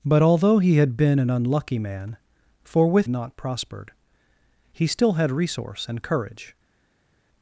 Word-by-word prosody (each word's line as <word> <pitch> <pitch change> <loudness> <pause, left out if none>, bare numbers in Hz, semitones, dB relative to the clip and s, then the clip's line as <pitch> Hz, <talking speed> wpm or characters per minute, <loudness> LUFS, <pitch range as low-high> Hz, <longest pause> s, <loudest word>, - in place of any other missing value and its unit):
But 150 +1 +4
although 170 +7 +5
he 180 -4 +4
had 140 -5 +2
been 145 -2 +3
an 125 -2 0
unlucky 125 +2 -1
man, 100 0 -9 0.5
for 165 0 +2
with 200 +4 +2
not 125 +1 -6
prospered, 130 -3 -9 0.8
he 165 - -2
still 220 +6 +1
had 160 -3 0
resource 130 - -5
and 115 -1 -8
courage. - - -6
145 Hz, 145 wpm, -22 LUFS, 120-165 Hz, 0.8 s, although